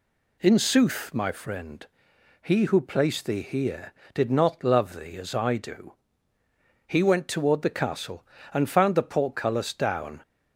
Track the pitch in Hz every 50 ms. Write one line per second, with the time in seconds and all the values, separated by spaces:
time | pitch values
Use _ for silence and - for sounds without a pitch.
0 | _ _ _ _ _ _ _ _ - 180 226 208 - - - 262 254 165 - -
1 | - - - 113 101 98 - - - 110 101 90 85 78 76 73 - _ _ _
2 | _ _ _ _ _ _ _ _ _ - 180 220 214 160 196 185 131 - - 135
3 | 147 160 - - - - 110 101 92 - - 135 139 113 80 82 87 - _ _
4 | - - _ - 131 117 131 143 165 165 - _ - 127 123 123 107 92 90 85
5 | 78 85 85 92 92 90 - 113 110 123 120 113 - - - - 92 - _ _
6 | _ _ _ _ _ _ _ _ _ _ _ _ _ _ _ _ _ _ - 160
7 | 190 196 185 180 170 - - 165 147 147 151 151 - 170 - - 147 104 85 -
8 | - - 90 - _ _ _ - - - - 143 143 127 - 180 190 202 185 165
9 | - - - 156 139 135 - - - 117 113 117 - - - - 131 110 92 82
10 | 76 76 76 76 - _ _ _ _ _ _